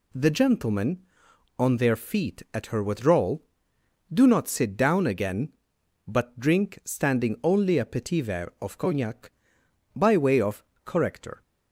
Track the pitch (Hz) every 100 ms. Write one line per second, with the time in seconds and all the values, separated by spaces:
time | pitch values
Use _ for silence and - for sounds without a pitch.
0 | _ 135 151 156 262 233 117 101 110 180
1 | _ _ _ _ _ - 127 120 120 117
2 | - 214 131 - - 110 - 110 101 104
3 | 131 170 92 151 _ _ _ _ _ _
4 | _ 170 262 202 - - 113 95 131 180
5 | 160 95 98 95 151 _ _ _ _ _
6 | - 117 - - 135 180 202 - - -
7 | 143 127 120 107 160 202 190 160 110 127
8 | - 170 113 87 85 _ 101 - 185 147
9 | 113 120 - _ _ _ _ _ _ 131
10 | 208 202 139 135 101 - _ _ - 175
11 | 117 - - - _ _ _